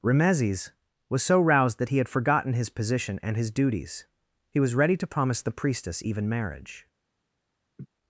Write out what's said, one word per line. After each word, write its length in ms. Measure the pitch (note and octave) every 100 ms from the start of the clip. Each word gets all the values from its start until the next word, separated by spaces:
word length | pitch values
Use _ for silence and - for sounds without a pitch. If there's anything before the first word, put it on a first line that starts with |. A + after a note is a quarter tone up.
Rameses 680 | A2 C#3 F3 E3+ A2 F#2+ - _ _ _ _
was 120 | C3
so 180 | - F#3
roused 380 | E3 C#3+ B2+ -
that 100 | B2
he 80 | C#3
had 120 | B2
forgotten 440 | C3+ B2 D3 C3
his 160 | B2 A2+
position 500 | - G#2+ B2+ - G2
and 160 | G#2+ A2
his 140 | A2+
duties; 540 | A2 C#3 G#2 - - - _ _ _ _
he 100 | D3
was 160 | C3+
ready 200 | A#2+ D#3 F#3
to 100 | F3
promise 340 | D3+ C3 A#2+
the 100 | -
priestess 520 | - C#3+ B2 F2+ -
even 280 | A2 G#2+ G#2
marriage. 580 | A#2 G2+ C#2 C2+ - _ _ _ _ _ _ _ _ _ - - _